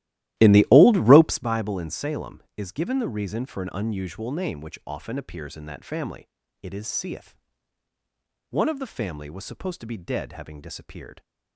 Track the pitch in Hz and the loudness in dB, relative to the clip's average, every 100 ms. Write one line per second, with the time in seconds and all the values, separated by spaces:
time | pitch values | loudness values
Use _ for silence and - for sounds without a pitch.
0 | _ _ _ _ 110 101 - 131 233 208 | _ _ _ _ 8 8 10 8 8 6
1 | 110 147 165 - 117 113 104 95 82 - | 8 8 8 -2 -4 -4 -4 -6 -6 -6
2 | 147 139 62 - _ - 95 - 180 262 | -6 -6 -8 -14 _ -10 -10 -6 -4 -4
3 | 214 104 98 107 131 98 90 95 113 98 | -4 -4 -4 -6 -6 -6 -6 -4 -4 -4
4 | 92 - 113 151 180 76 78 - - 73 | -6 -6 -8 -6 -6 -8 -12 -14 -12 -12
5 | - 131 - 85 76 78 76 71 - 160 | -8 -8 -8 -12 -10 -12 -12 -14 -10 -8
6 | 131 64 - _ _ _ 92 98 107 - | -8 -10 -18 _ _ _ -12 -10 -8 -8
7 | 190 - - _ _ _ _ _ _ _ | -8 -12 -14 _ _ _ _ _ _ _
8 | _ _ _ _ _ 127 254 190 - - | _ _ _ _ _ -2 -2 -4 -8 -6
9 | 98 73 73 85 - - 185 - 113 110 | -6 -6 -10 -12 -14 -10 -10 -10 -10 -12
10 | 87 120 65 - 76 76 78 - - 82 | -6 -6 -6 -12 -14 -14 -14 -16 -16 -16
11 | 69 - _ _ _ | -16 -18 _ _ _